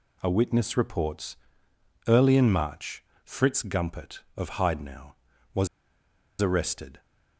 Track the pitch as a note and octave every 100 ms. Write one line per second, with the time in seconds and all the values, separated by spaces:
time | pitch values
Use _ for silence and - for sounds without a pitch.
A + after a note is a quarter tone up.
0 | _ _ F#2 F#2 A#2+ A#2+ A2+ - A2+ -
1 | D#2 D2+ - - _ _ _ _ _ _
2 | - A#2+ C3+ C3+ B2 F2+ D2+ D2 - -
3 | _ _ - - C3+ C#3 G2+ F#2 E2+ E2
4 | - - _ - F2+ - F2+ D#2 D2 C2
5 | C#2+ _ _ _ _ G2+ F#2+ _ _ _
6 | _ _ _ - G2 F2+ E2 - C#2 C2+
7 | _ _ _